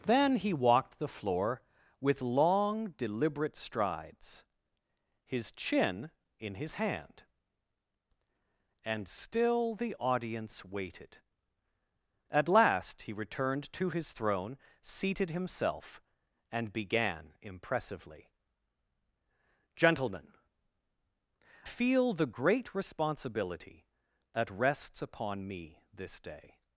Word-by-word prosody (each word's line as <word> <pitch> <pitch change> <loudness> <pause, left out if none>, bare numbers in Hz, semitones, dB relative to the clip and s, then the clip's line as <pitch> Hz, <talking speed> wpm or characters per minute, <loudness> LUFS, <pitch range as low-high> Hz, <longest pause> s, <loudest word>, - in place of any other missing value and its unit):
Then 265 +3 +6
he 205 -2 0
walked 125 -3 +4
the - - -2
floor - - -1 0.4
with 140 0 +2
long, 190 - +3
deliberate 145 +4 -1
strides, - - -4 0.8
his 120 -5 -4
chin 100 - 0 0.3
in 105 -3 -7
his 150 +6 -7
hand, 215 -2 -4 1.6
and 110 -3 -3
still 235 - +1
the 230 0 -4
audience 115 -4 -2
waited. 95 -2 -9 1.1
At 150 +3 +4
last 220 +4 +6
he 110 - -8
returned 130 +7 -3
to 185 0 -1
his 170 -2 -4
throne, 105 +2 -2 0.2
seated 195 -1 0
himself, 175 +2 -3 0.5
and 115 -3 -3
began 95 -8 -1
impressively: 95 -4 -7 1.4
"Gentlemen, 130 - +3 1.3
feel 250 0 +3
the 160 - 0
great 185 - +2
responsibility 145 - -4 0.5
that 115 -2 -1
rests 135 +8 0
upon 100 -7 -6
me 85 -4 -11
this - - -10
day. - - -16
135 Hz, 95 wpm, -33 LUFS, -, 1.6 s, Then